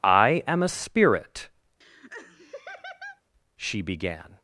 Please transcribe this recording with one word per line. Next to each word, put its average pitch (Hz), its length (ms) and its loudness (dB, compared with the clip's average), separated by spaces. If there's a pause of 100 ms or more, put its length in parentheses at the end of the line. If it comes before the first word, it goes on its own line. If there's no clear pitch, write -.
"I 104 440 6
am 170 160 0
a 180 60 -2
spirit," - 800 0 (2000)
she - 260 -8
began. 82 600 -8